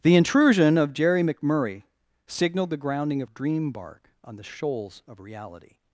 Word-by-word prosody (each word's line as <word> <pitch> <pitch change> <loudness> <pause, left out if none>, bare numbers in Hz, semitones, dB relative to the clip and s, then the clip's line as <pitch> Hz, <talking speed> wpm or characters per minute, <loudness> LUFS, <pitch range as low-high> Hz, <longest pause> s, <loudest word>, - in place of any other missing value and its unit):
The 165 +3 +7
intrusion 175 - +5
of 145 -2 0
Jerry 170 +5 +2
McMurray 145 - -2 0.4
signaled 175 +1 -3
the 155 - -4
grounding 145 0 -4
of 125 - -10
dream 145 +6 -5
bark 105 - -17
on 115 -3 -18
the 105 - -19
shoals 105 - -8
of 115 -5 -22
reality. 105 -4 -18
145 Hz, 160 wpm, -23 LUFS, 110-165 Hz, 0.4 s, The